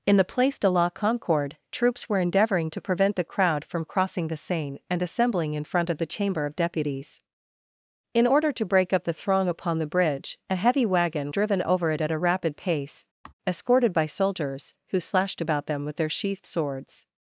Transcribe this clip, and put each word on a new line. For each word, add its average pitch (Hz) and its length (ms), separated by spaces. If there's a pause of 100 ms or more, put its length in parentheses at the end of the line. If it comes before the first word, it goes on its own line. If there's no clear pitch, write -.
In 202 100
the 190 80
Place 269 320
de 202 100
la 180 220
Concorde, 175 680 (140)
troops - 380
were 202 100
endeavoring 180 520
to - 100
prevent 196 340
the 180 80
crowd 170 400
from 165 220
crossing 185 440
the 156 80
Seine 147 520
and 175 100
assembling 180 540
in 151 100
front 170 280
of 156 80
the 165 80
Chamber 175 400
of 147 80
Deputies. 147 680 (960)
In 240 100
order 294 260
to 220 140
break 185 260
up 180 120
the 165 100
throng 190 340
upon 170 300
the 160 80
bridge, 151 540 (100)
a 190 60
heavy 233 320
wagon 170 440
driven 202 320
over 175 280
it 151 100
at 156 120
a 160 60
rapid 175 380
pace, 151 480 (440)
escorted 233 460
by 156 120
soldiers, 156 680 (160)
who 185 100
slashed 190 400
about 151 260
them 143 200
with 147 100
their 156 140
sheathed - 360
swords. 139 600 (200)